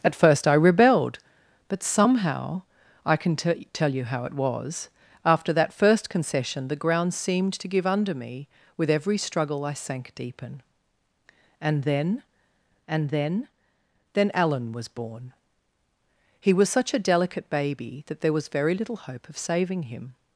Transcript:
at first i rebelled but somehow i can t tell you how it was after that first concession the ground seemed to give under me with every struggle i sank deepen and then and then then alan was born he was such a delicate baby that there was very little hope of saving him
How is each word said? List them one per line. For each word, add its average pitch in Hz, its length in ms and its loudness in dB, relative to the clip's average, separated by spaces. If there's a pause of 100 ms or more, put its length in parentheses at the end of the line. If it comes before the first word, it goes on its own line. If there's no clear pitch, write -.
at 180 120 2
first 156 320 6
i 147 60 6
rebelled 170 640 6 (480)
but - 160 -8
somehow 202 800 0 (420)
i 156 120 2
can 165 180 0
t - 380 -2
tell 147 200 0
you 131 120 -4
how 123 200 -6
it - 100 -10
was 135 540 -4 (380)
after 165 260 4
that 160 220 2
first 208 340 4
concession 139 600 -4
the 147 120 -6
ground 170 340 0
seemed 185 400 -2
to - 140 -12
give 185 180 -2
under 196 280 0
me 127 340 -10 (300)
with 160 120 0
every 156 280 2
struggle 147 480 -4
i 143 80 -6
sank - 420 -10
deepen 123 460 -12 (960)
and 151 240 0
then 151 400 0 (640)
and 156 240 -2
then 156 380 -2 (640)
then 202 200 2
alan 139 380 0
was 117 160 -10
born 117 460 -12 (1040)
he 196 120 4
was 190 180 4
such - 220 0
a 277 60 0
delicate 180 500 0
baby 143 600 -4
that 151 120 -10
there 156 120 2
was 151 160 -2
very 151 260 0
little 220 220 -6
hope - 320 -14
of - 100 -16
saving 175 460 -2
him 120 320 -12 (200)